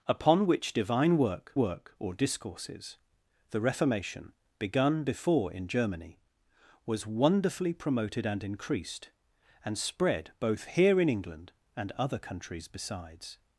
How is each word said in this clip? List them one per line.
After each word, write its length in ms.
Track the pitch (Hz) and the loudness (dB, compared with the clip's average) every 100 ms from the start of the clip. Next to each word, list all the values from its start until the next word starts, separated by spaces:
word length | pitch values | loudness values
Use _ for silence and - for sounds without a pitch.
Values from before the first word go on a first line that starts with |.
| - | -2
"Upon 400 | - 156 170 202 | 2 6 6 6
which 260 | - - | 2 2
divine 440 | 117 101 120 160 170 | -2 2 4 4 6
work 380 | 120 90 - 139 | 4 0 -4 0
work, 400 | 107 85 - _ | 0 -2 -12 _
or 140 | 98 | -8
Discourses, 840 | 90 135 - 101 90 - 90 - - _ _ _ _ _ | -2 -2 -2 -8 -12 -12 -12 -16 -20 _ _ _ _ _
the 100 | 110 | -2
Reformation, 720 | 120 - 147 107 - - - _ _ _ | 0 2 2 2 -4 -12 -16 _ _ _
begun 460 | 104 131 139 156 | -2 2 2 2
before 480 | 143 - - 160 90 | -2 -2 2 2 2
in 160 | 87 92 | -6 -4
Germany, 500 | 123 113 85 80 - _ _ _ _ _ _ - | -2 -2 -4 -10 -18 _ _ _ _ _ _ -6
was 200 | 110 107 | -4 -4
wonderfully 680 | 110 143 196 180 - 180 | 2 4 4 0 -2 -4
promoted 520 | 170 156 123 107 123 107 | -2 -2 0 0 -2 -2
and 160 | 104 | -2
increased, 680 | 98 101 - 123 82 - - _ _ _ _ _ 110 | -4 -8 -4 -4 -4 -14 -16 _ _ _ _ _ -6
and 120 | 107 | -4
spread 540 | - - 180 92 - _ | -6 0 0 0 -4 _
both 240 | 117 107 - | -2 -2 -2
here 340 | 165 190 190 | 4 6 6
in 100 | 165 | 4
England 420 | 107 87 80 87 _ _ - | 2 -4 -12 -16 _ _ -8
and 160 | 101 | -8
other 260 | - 135 127 | -2 -2 -4
countries 500 | - 92 - 85 - | -8 -12 -8 -12 -10
besides. 680 | - - 95 82 82 - - _ | -12 -8 -8 -10 -16 -18 -20 _